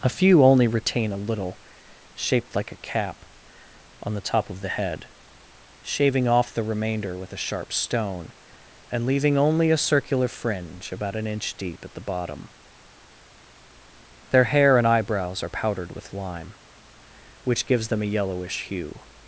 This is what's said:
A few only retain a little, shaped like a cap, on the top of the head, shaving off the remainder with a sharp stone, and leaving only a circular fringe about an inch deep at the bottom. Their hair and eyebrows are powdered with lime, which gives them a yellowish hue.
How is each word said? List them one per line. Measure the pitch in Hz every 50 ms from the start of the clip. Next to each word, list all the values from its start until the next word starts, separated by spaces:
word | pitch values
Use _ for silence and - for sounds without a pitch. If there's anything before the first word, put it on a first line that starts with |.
| -
A | 131
few | - - 185 190 190 156 131
only | 131 135 127 123
retain | 113 113 113 - - - 123 113 107
a | 98 98 101 104
little, | 113 104 95 90 92 - - - - - - - - - - - -
shaped | - - - 131 120 - - -
like | 101 107 -
a | - - -
cap, | - - 113 104 95 82 - - - - - - - - - - - - - - - - -
on | - 110 107
the | 104
top | - - - 110 - -
of | 90 95
the | 101
head, | 95 - - 101 90 80 - - - - - - - - - - - - - - - - - -
shaving | - - - 143 139 127 135 127
off | 120 117 123 123 -
the | - 117 107
remainder | 110 110 107 107 110 110 107 104 95 90 92
with | 92 -
a | 98
sharp | 92 - - - 92 - -
stone, | - - - - - 117 110 101 95 87 82 - - - - - - - - - - - - -
and | - 120 117
leaving | 127 139 139 139 147 143
only | 139 143 151 160 165 165 160
a | 160
circular | 151 - - 151 143 - - 139 127 127
fringe | 120 - - - 117 104 92 87 82 82 90 - -
about | 113 110 107 101 98
an | 110 107
inch | 107 107 104 - - -
deep | - 101 90 82 - -
at | 90 -
the | -
bottom. | - - 92 90 87 80 73 78 87 - - - - - - - - - - - - - - - - - - - - - - - - - - - - - - - - - - - - -
Their | - 131 123
hair | 113 147 147 143 139 135 123
and | 117
eyebrows | 117 117 113 110 113 110 98 90 90 92 - -
are |
powdered | 87 - - - 110 101 92 90 87 -
with | 87 - - -
lime, | 98 98 92 87 85 82 90 104 - - - - - - - - - - - - - - - - - -
which | 127 120 - -
gives | - 127 117 110 -
them | 113 107 107
a | 104 104
yellowish | 107 101 95 92 90 90 90 - - - -
hue. | 98 92 82 73 - - - - - - -